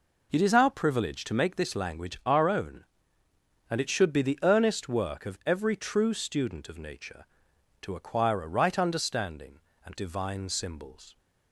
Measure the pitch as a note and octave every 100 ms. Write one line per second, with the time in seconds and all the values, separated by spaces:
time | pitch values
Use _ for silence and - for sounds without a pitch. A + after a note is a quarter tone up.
0 | _ _ _ - G3 A#3 C4+ - D#3 B2+
1 | F2 C#2+ - A2 F3 - - G2 F#2 D#2+
2 | F2 - B2 D3 D#3+ G3 D#2+ C2 _ _
3 | _ _ _ _ _ _ _ A#2 C3+ -
4 | F#3 C#3+ C3 C#3 E3+ G#3+ A3+ - - A#2+
5 | F2 C#2+ G#2 F#2+ - F#3 G#3+ G#3 - G#3
6 | A3+ G#3+ - D3+ B2 D#2+ D2 D#2+ D2+ C#2+
7 | - - - _ _ _ _ _ - F2
8 | - A#2 A2+ G#2 D#2+ F#2+ E3+ F#3 F3 E3
9 | - B2 F#2+ D2+ C2+ C#2+ _ _ - E2+
10 | F#2+ F#2+ F#2+ G2 F#2+ - F#2+ D#2 C#2 B1+
11 | - _ _ _ _